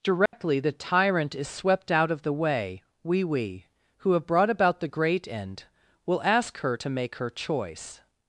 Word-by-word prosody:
Directly 190 Hz, -5 st, +2 dB
the 150 Hz, +2 st, 0 dB
tyrant 180 Hz, 0 st, +2 dB
is 140 Hz, +1 st, -6 dB
swept 190 Hz, +2 st, 0 dB
out 160 Hz, 0 st, +4 dB
of 160 Hz, -4 st, -3 dB
the 150 Hz, -, -1 dB
way, 120 Hz, -, -2 dB, 0.2 s
we 180 Hz, +3 st, +1 dB
we, 110 Hz, -, -4 dB, 0.3 s
who 190 Hz, -, +2 dB
have 170 Hz, -3 st, +1 dB
brought 180 Hz, +5 st, +4 dB
about 185 Hz, -6 st, +3 dB
the 165 Hz, -, -3 dB
great 160 Hz, +4 st, 0 dB
end, 95 Hz, -4 st, -10 dB, 0.4 s
will 180 Hz, 0 st, 0 dB
ask 225 Hz, +6 st, +2 dB
her 130 Hz, -4 st, -1 dB
to 130 Hz, +4 st, -5 dB
make 125 Hz, -2 st, -4 dB
her 120 Hz, -2 st, -5 dB
choice. -, -, -6 dB
160 Hz, 180 wpm, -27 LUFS, 135-185 Hz, 0.4 s, out